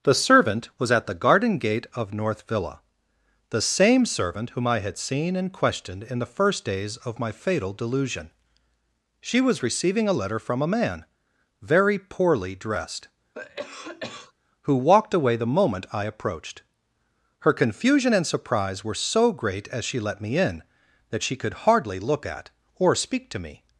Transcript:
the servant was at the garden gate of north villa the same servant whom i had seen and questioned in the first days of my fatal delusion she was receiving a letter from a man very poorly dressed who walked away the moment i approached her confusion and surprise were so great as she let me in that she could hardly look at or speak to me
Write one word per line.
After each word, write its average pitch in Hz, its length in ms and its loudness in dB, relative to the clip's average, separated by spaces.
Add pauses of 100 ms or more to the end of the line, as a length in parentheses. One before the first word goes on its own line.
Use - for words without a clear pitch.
the 139 120 4
servant 117 540 4 (100)
was 120 120 0
at 117 140 4
the 104 80 -6
garden 170 460 4
gate 113 340 -2
of 107 200 -6
north 107 340 -4
villa 85 340 -4 (680)
the 113 100 0
same 226 440 4
servant 104 460 -4
whom 123 140 -4
i 120 140 2
had 95 180 -6
seen 160 380 -4
and 185 160 -4
questioned 101 520 -4
in 123 160 -6
the 120 140 -6
first 196 300 0
days 101 320 -4
of 120 240 -10
my 113 140 -4
fatal 117 400 -2
delusion 117 580 -4 (880)
she - 220 0
was 254 200 2
receiving 190 460 0
a 196 60 2
letter 110 260 -2
from 127 220 -4
a 160 120 0
man 120 300 -2 (580)
very 190 380 4
poorly 135 560 0
dressed 95 540 -6 (1500)
who 139 160 0
walked 180 360 4
away 131 220 2
the 113 100 -2
moment 120 480 0
i 104 120 -4
approached - 560 -8 (800)
her 156 120 4
confusion 240 640 2
and 180 120 2
surprise 98 560 -4
were 110 120 -6
so 233 400 0
great 104 400 -6
as 117 100 -4
she - 160 -6
let 104 220 -6
me 113 160 -2
in 98 260 -2 (460)
that 110 120 -4
she - 140 -4
could - 300 -6
hardly 131 340 2
look 139 260 -4
at 76 240 -10 (260)
or 175 200 4
speak - 360 -6
to 104 80 -8
me 80 260 -14 (140)